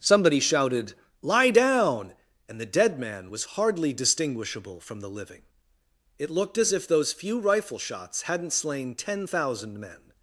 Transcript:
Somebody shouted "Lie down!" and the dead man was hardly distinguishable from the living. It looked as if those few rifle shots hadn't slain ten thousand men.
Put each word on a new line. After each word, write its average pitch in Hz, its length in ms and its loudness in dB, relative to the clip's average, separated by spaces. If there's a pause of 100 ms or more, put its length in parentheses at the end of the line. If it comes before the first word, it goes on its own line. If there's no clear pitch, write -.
Somebody 170 360 6
shouted 127 560 0 (260)
"Lie 240 300 4
down!" 202 600 4 (340)
and 110 120 -12
the 113 60 -6
dead 160 360 2
man 101 320 -8
was - 260 -10
hardly 175 380 0
distinguishable 113 840 -4
from 107 220 -14
the 101 80 -10
living. 98 320 -12 (800)
It 147 120 -4
looked 185 280 -2
as 226 120 4
if 190 160 -2
those 156 280 2
few 214 260 -4
rifle 202 380 0
shots 92 440 -10
hadn't 170 300 -4
slain 135 420 -4
ten 202 320 -6
thousand 117 540 -4
men. 98 340 -16 (100)